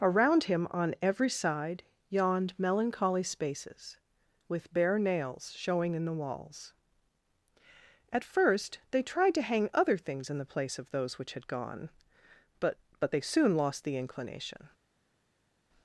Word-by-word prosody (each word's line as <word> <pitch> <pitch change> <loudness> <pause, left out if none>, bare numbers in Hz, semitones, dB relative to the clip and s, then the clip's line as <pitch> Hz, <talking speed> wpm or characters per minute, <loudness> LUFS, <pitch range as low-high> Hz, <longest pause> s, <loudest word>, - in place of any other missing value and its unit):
Around 235 - +6
him 175 -3 +1
on 175 -2 0
every 195 +8 +3
side 165 -5 -2 0.3
yawned 185 -1 +2
melancholy 190 -1 +2
spaces, 155 -6 -6 0.5
with 170 -2 -5
bare 175 +3 +4
nails 175 -11 -1
showing 175 -1 0
in 165 0 -2
the 165 - -2
walls. 150 -4 -8 1.4
At 240 +1 0
first 210 - +3
they 260 0 +2
tried 365 +7 +3
to 310 - +2
hang 220 -3 +1
other 330 - +5
things 135 -4 -7
in 145 - -3
the 140 - -6
place 135 -2 -4
of - - -11
those 130 -3 -3
which 130 - -8
had 130 -2 -12
gone; 125 +5 -7 0.7
but - - 0 0.2
but - - -1
they - - 0
soon 260 - +4
lost 145 -2 0
the 145 -2 -2
inclination. 130 0 -8
180 Hz, 145 wpm, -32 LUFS, 150-210 Hz, 1.4 s, Around